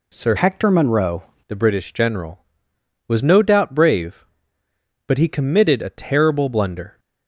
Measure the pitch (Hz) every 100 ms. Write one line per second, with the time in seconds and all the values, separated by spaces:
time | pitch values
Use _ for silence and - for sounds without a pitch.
0 | _ - 117 104 185 - 214 180 139 110
1 | 92 85 - _ _ 101 113 98 - -
2 | 117 104 82 90 _ _ _ _ _ _
3 | - 113 139 196 208 202 185 135 160 101
4 | 82 - _ _ _ _ _ _ _ _
5 | - 131 160 - 135 180 185 127 95 -
6 | - 139 156 143 135 113 95 87 - _
7 | _ _